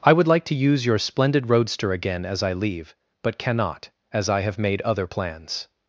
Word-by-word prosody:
"I 145 - +10
would 175 +1 +4
like 165 0 +5
to 160 -1 -2
use 140 -1 +3
your 115 -3 +4
splendid 135 +3 +1
roadster 115 -3 +2
again 90 -1 -3
as 95 +1 -3
I 95 -2 0
leave, 90 -4 -5 0.3
but - - -2
cannot, 115 - -2 0.2
as 105 -1 -1
I 100 -1 +2
have 105 0 -3
made 100 -2 0
other 105 -5 -1
plans. 85 -4 -6
105 Hz, 205 wpm, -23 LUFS, 95-130 Hz, 0.3 s, I